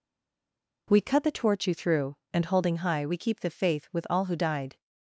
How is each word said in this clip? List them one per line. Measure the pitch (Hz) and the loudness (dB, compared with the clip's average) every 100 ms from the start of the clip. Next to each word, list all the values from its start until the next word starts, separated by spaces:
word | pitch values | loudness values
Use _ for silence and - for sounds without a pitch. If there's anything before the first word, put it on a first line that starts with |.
| _ _ _ _ _ _ _ _ _ | _ _ _ _ _ _ _ _ _
We | 208 | 2
cut | - 285 | 4 0
the | 294 | 0
torch | - 220 208 - | 0 0 0 -2
you | |
threw | 170 175 156 139 143 _ | -2 0 0 0 -8 _
And | 170 | -2
holding | 165 185 175 165 | 2 2 2 0
high, | 180 151 | -2 -2
we | 147 | -2
keep | 175 - - | -2 -2 -2
the | 175 | -4
Faith | - 185 151 _ | -2 0 0 _
With | 170 - | -6 -2
All | 180 | -2
who | 185 | 0
died. | 165 165 151 135 - _ _ | -2 -2 -2 -6 -12 _ _